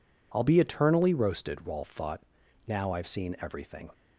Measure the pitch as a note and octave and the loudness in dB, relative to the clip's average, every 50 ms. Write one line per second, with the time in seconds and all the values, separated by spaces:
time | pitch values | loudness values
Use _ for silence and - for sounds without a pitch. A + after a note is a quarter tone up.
0 | _ _ _ _ _ _ - A2+ B2 C3+ E3 F3 D#3 - - - D3 D3+ D#3+ E3+ | _ _ _ _ _ _ -4 0 2 6 6 6 6 4 2 2 4 4 6 6
1 | F3+ F#3 F3 C3+ A2 G2+ F2 - - - D2+ D2+ E2 E2 D#2 D2+ C#2 - - - | 4 4 4 2 2 0 0 -2 -4 -6 -8 -8 -8 -8 -8 -8 -8 -10 -8 -8
2 | D#2+ D2+ D#2+ - _ _ _ _ _ _ _ _ _ - G#2+ G2+ G2 F#2+ F2+ F2 | -6 -6 -6 -8 _ _ _ _ _ _ _ _ _ -6 -4 -2 -2 -2 -4 -4
3 | F2 - - G#2 F#2 F2+ F2+ - - D#2 - C#2+ - - - D#2 D#2+ D2+ - _ | -4 -4 -4 -4 -4 -6 -6 -8 -10 -10 -10 -12 -12 -12 -14 -16 -16 -18 -20 _
4 | _ _ _ | _ _ _